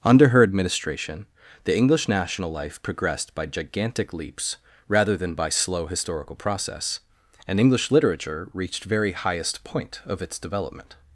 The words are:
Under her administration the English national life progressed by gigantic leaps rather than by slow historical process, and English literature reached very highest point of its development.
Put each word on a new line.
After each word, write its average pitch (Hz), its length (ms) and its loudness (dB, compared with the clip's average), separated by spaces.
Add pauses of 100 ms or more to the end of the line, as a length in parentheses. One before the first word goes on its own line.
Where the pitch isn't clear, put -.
Under 131 260 8
her 123 140 8
administration 92 840 -2 (380)
the - 120 2
English 135 300 4
national 92 440 -2
life 76 300 -8
progressed 87 540 -4
by 80 100 -4
gigantic 98 680 -4
leaps - 440 -8 (300)
rather 104 280 4
than 87 200 -4
by 80 140 -2
slow 85 380 -2
historical 85 480 -6
process, - 680 -6 (460)
and 95 120 0
English 127 320 4
literature 90 600 2
reached 92 320 -6
very 107 260 0
highest 87 520 -4
point - 420 -8
of 90 160 -6
its - 180 -10
development. - 560 -8 (200)